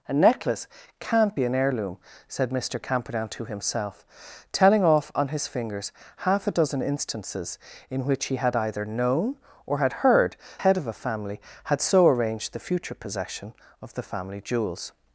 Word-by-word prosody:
"A - - -5
necklace - - +4 0.3
can't 220 -3 +2
be 135 - -1
an 125 +1 0
heirloom!" 110 -9 0 0.3
said 130 -2 -2
Mister 130 -2 -2
Camperdown 115 -4 -3
to 115 - -7
himself, 105 -1 -4 0.5
telling 195 0 +7
off 155 -3 +5
on 145 -1 0
his 150 0 -3
fingers 110 -5 -5 0.3
half 195 +2 +1
a 205 - +1
dozen 145 -5 +1
instances 140 -8 -4 0.3
in 130 0 -3
which 135 -1 0
he 130 - -1
had 125 -1 0
either 110 -2 -1
known 130 - 0 0.3
or - - -1
had - - 0
heard - - +6 0.3
head 190 0 +5
of 155 - -4
a 115 - -4
family 105 -2 -5 0.2
had 145 -1 0
so 185 -3 +6
arranged 110 -5 +2
the - - -9
future 180 -1 -2
possession - - -7 0.3
of - - -14
the - - -4
family 95 +2 -7
jewels. 115 +2 -3
130 Hz, 170 wpm, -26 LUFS, 110-155 Hz, 0.5 s, telling